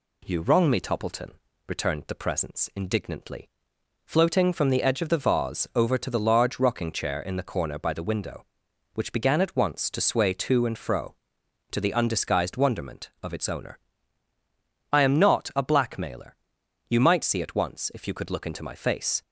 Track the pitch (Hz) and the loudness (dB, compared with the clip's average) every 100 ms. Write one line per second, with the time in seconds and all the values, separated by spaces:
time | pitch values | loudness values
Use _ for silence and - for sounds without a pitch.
0 | _ _ - 87 90 165 165 107 - 82 | _ _ -4 -2 4 4 4 2 0 -4
1 | 87 - - - _ _ - 90 95 78 | -4 -8 -12 -14 _ _ -10 -2 -2 -2
2 | - 85 87 71 - - - - 95 110 | -6 -4 -2 -2 -4 -6 -6 -4 -2 -2
3 | - 78 - - - _ _ _ _ _ | -2 -8 -8 -12 -12 _ _ _ _ _
4 | _ 160 165 190 180 175 139 127 135 131 | _ 2 4 4 2 2 2 4 2 0
5 | 160 160 120 82 65 73 - 120 117 127 | -2 0 2 2 0 -4 -4 0 2 0
6 | - 117 107 113 123 - 127 - 82 - | 0 0 4 4 2 2 0 0 -6 -4
7 | 76 71 92 92 - 95 80 76 85 80 | -4 -4 -4 -4 -2 -2 -2 -2 -4 -2
8 | 85 107 78 - _ _ _ _ _ - | -2 -2 -4 -12 _ _ _ _ _ -6
9 | - 113 131 151 190 - 95 71 - - | -4 0 2 2 2 2 0 0 -6 -2
10 | - 117 101 92 - 127 120 113 - 95 | -2 2 2 0 2 2 2 -2 -2 -2
11 | 50 _ _ _ _ _ _ - 98 117 | -2 _ _ _ _ _ _ -2 0 2
12 | 117 113 - 92 87 - 139 98 67 55 | 0 0 2 2 2 0 0 0 -6 -12
13 | - _ 87 82 - 80 50 - _ _ | -18 _ -10 -6 -6 -6 -8 -18 _ _
14 | _ _ _ _ _ _ _ _ _ 147 | _ _ _ _ _ _ _ _ _ 4
15 | 139 143 190 113 - - 131 151 127 - | 6 6 6 4 0 -4 2 2 2 -4
16 | 80 62 - _ _ _ _ _ _ 117 | -8 -8 -16 _ _ _ _ _ _ 4
17 | 143 180 - 92 80 101 78 - - - | 4 4 0 -4 -2 -2 -2 -4 -12 -8
18 | - 92 - 87 87 78 73 - 127 - | -8 -6 -4 -4 -4 -8 -10 -6 -4 -4
19 | - - _ | -4 -6 _